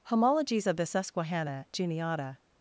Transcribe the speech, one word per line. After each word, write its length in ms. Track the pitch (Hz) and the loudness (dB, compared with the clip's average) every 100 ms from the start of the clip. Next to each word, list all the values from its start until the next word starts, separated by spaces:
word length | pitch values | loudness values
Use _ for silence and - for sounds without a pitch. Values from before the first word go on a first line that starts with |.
| - | 2
Homologies 600 | 226 240 302 285 226 196 | 4 6 4 2 0 2
of 100 | 170 | 0
the 80 | |
Susquehanna 840 | 165 190 190 - 160 175 151 135 - | 0 -2 -2 -4 -2 -2 -4 -6 -10
Juniata. 680 | - 180 160 165 160 135 135 _ _ | -4 -2 -2 -2 -4 -6 -12 _ _